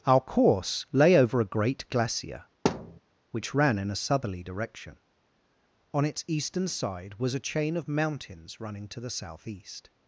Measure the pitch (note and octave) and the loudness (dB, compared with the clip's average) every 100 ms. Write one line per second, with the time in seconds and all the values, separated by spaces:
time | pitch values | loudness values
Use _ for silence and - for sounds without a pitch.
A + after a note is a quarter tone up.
0 | - C3 - - A#3 G2 - - - C3 | 6 4 4 4 6 6 0 -8 -2 4
1 | D#3 F3 B2 B2+ G#2 A2 G#2+ C#3 - B2 | 8 8 6 4 0 2 0 0 -4 -2
2 | A#2 - E2 A#1+ - _ - - - - | -2 -4 -8 -12 -16 _ -2 -2 -12 -18
3 | _ _ _ A#2 - C3+ D3 G2+ G2 G2 | _ _ _ -6 -2 2 4 4 -2 -4
4 | - C#3 A2 F2+ F2+ F#2 A2+ - - - | 0 0 0 -6 -8 -6 -8 -10 -18 -18
5 | _ _ _ _ _ _ _ _ _ D3 | _ _ _ _ _ _ _ _ _ 0
6 | D3+ - - D#3 - F3+ F#3 - G#2 F2+ | 0 -2 -4 -4 -2 -4 -4 -4 -4 -6
7 | F#2+ G2 B2 B2 - D#3 D3+ E3+ D3+ D3 | -12 -4 -2 -2 -4 -2 -2 -2 -2 -2
8 | D#3 C#3+ - E2+ E2 - A2 G2+ G2+ - | -2 -4 -10 -16 -16 -12 -10 -8 -10 -10
9 | A#2+ - F2+ D#2+ - F#2+ - - - _ | -8 -8 -10 -10 -10 -12 -12 -18 -20 _